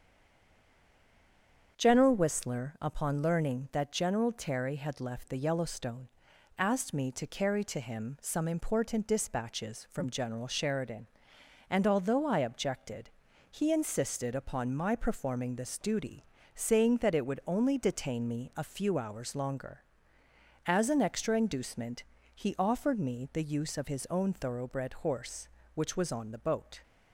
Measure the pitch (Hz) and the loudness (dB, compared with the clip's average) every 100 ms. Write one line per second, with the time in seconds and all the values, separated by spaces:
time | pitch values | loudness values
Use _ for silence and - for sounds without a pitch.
0 | _ _ _ _ _ - _ _ _ _ | _ _ _ _ _ -20 _ _ _ _
1 | _ _ _ _ _ - - - 233 240 | _ _ _ _ _ -20 -20 4 8 8
2 | 269 226 156 - 123 123 131 - 147 - | 8 6 2 2 -2 -4 -6 -4 -4 0
3 | 147 143 156 170 151 127 135 147 143 - | 0 2 2 2 2 -2 -2 -2 -2 0
4 | 175 202 233 226 - 131 127 143 147 - | 2 2 0 -2 -2 -2 0 -2 -6 -6
5 | 127 123 - 135 147 165 165 - 127 120 | -6 -6 -6 -2 0 0 -2 -4 -6 -8
6 | 127 _ _ - _ - 190 254 - 147 | -14 _ _ -20 _ -2 2 2 0 -2
7 | 131 - 151 - 196 202 202 160 120 113 | -2 -4 -10 -2 0 0 -2 -6 -6 -6
8 | 113 143 - 175 160 170 - 220 226 220 | -6 -8 -4 -2 -2 -2 0 0 0 -2
9 | 202 214 - 123 113 - 107 110 - - | 0 0 0 -4 -6 -8 -8 -10 -10 -6
10 | 135 127 117 113 127 - 147 139 123 110 | -4 -2 -4 -4 -4 -2 0 0 -4 -8
11 | 113 _ - - - - - 180 202 202 | -14 _ -20 -20 -20 -20 -2 2 4 4
12 | 185 254 302 190 120 123 143 127 - 101 | 4 2 4 2 2 0 -4 -4 -8 -12
13 | - - _ - _ - 302 320 302 - | -14 -20 _ -20 _ 0 2 4 2 0
14 | 139 - 123 131 - 135 123 135 185 233 | 0 -2 -4 -4 -4 -2 -2 0 0 0
15 | - - 135 123 123 123 123 - 202 214 | 0 -2 -2 -2 -4 -6 -8 -6 -2 -2
16 | - - - - - - - 220 226 240 | -4 -14 -20 -20 -20 -8 2 4 6 4
17 | 220 160 123 139 - 185 254 277 202 - | 4 2 0 -4 -2 2 2 4 2 0
18 | 139 120 120 117 131 - 151 - 202 160 | -2 -2 0 -2 -6 -8 -8 -2 0 0
19 | 113 107 123 143 139 135 - - _ _ | -2 -8 -8 -4 -4 -4 -8 -16 _ _
20 | _ _ _ _ - _ - 185 226 294 | _ _ _ _ -20 _ 2 4 4 4
21 | - - - 226 220 135 120 - 117 120 | 4 2 2 2 2 0 -4 -6 -6 -8
22 | - - - - 202 - 190 247 294 240 | -14 -20 -20 -4 -4 2 2 2 2 2
23 | 135 120 135 165 151 147 156 - 143 139 | 0 -2 -4 -4 0 -2 -2 -4 -4 -4
24 | - 175 196 180 127 120 123 135 127 - | -2 0 0 0 -4 -4 -4 -4 -4 -2
25 | 165 123 - - - - - - 156 - | 0 0 -4 -12 -14 -20 -10 -4 -2 0
26 | 175 117 110 113 160 127 - - - _ | -2 -2 -6 -4 0 -2 -4 -20 -20 _
27 | _ | _